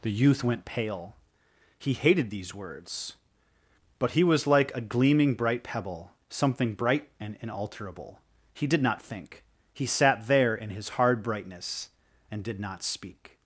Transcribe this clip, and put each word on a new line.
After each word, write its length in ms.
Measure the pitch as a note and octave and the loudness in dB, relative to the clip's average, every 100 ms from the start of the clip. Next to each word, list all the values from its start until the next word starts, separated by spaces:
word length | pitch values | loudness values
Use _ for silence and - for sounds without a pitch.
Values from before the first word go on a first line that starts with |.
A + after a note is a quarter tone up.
The 100 | A2+ | -4
youth 320 | G#2 C#3 C3+ | 2 4 4
went 220 | A#2+ A2+ | 0 -4
pale. 500 | - - A2 F#2+ F2+ - _ _ _ _ _ _ | -6 -6 -4 -6 -10 -18 _ _ _ _ _ _
He 160 | C#3 | -4
hated 380 | B2 D3+ F#3 A2+ | 2 4 4 0
these 240 | G2+ F2+ | -6 -10
words. 580 | G2+ F#2 C#2+ F2+ - - - _ _ _ _ _ _ _ _ | -12 -12 -14 -12 -12 -12 -16 _ _ _ _ _ _ _ _
But 120 | B2 | 0
he 120 | D#3 | 4
was 240 | F3 D#3 C#3+ | 4 4 6
like 240 | C#3+ C#3 | 4 4
a 80 | B2 | -2
gleaming, 540 | A2 A#2+ C#3 D3 D3 | -4 2 4 6 4
bright 280 | A2+ A#2 A#2+ | 2 0 -2
pebble, 500 | - A2+ F#2+ E2+ F2+ _ _ | -4 -8 -6 -10 -14 _ _
something 460 | - C#3 B2 A#2+ | 0 0 2 -2
bright 300 | G2+ A#2+ D3 - _ | 0 0 0 -2 _
and 160 | G#2+ G#2 | -12 -10
inalterable. 800 | A2+ G2+ G#2 - G2+ E2+ - - _ _ _ | -10 -6 -8 -8 -12 -12 -16 -16 _ _ _
He 140 | - | -6
did 160 | C#3+ D#3 | 0 2
not 240 | B2+ G#2+ | 2 0
think. 380 | - G#2 D2+ - _ _ _ | -8 -14 -14 -20 _ _ _
He 140 | - | -6
sat 420 | C3 - C#3 A2+ A2 | -4 4 4 4 2
there 280 | C#3 B2 | 4 4
in 160 | A2 G#2+ | 0 -6
his 180 | G2+ G#2 | -10 -8
hard 320 | - B2 A#2+ | 2 4 4
brightness, 680 | A2 G#2+ F#2 F2+ - - - _ _ _ _ | -2 -4 -6 -14 -12 -12 -14 _ _ _ _
and 120 | G#2 | -10
did 160 | G#2 G2 | -8 -8
not 240 | G2+ F#2 | -8 -8
speak. 520 | - - F#2+ - - _ | -8 -8 -12 -18 -20 _